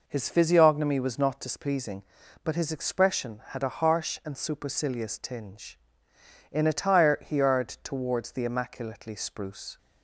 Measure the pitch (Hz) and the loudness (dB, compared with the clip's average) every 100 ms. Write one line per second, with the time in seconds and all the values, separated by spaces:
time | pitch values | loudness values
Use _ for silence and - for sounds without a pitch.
0 | _ 143 - 170 160 170 160 147 147 139 | _ -6 0 2 6 8 8 6 0 0
1 | 127 117 139 127 127 - 143 139 120 98 | -2 0 0 0 -12 -8 -4 -4 -6 -10
2 | _ _ - - - 151 151 156 - - | _ _ -20 -8 -6 -4 -4 -6 -8 2
3 | 190 - 123 104 - 123 131 - 160 165 | 2 2 -8 -12 -10 -4 -4 0 2 2
4 | - - - 135 - 147 143 - 147 120 | -2 -10 -10 -8 -6 -6 -6 -4 -4 -4
5 | 110 - - 120 104 92 - - _ _ | -6 -8 -10 -10 -10 -14 -18 -20 _ _
6 | _ _ - - _ 151 156 151 196 190 | _ _ -20 -20 _ 0 0 0 4 6
7 | 156 147 - 147 139 131 123 - - 135 | 6 4 -2 2 4 2 0 -10 -8 -6
8 | 127 120 113 - 120 123 123 - 113 107 | -2 -2 -4 -4 -2 -2 -6 -8 -10 -8
9 | - 104 - - 98 - - - _ _ | -12 -10 -10 -8 -8 -8 -16 -18 _ _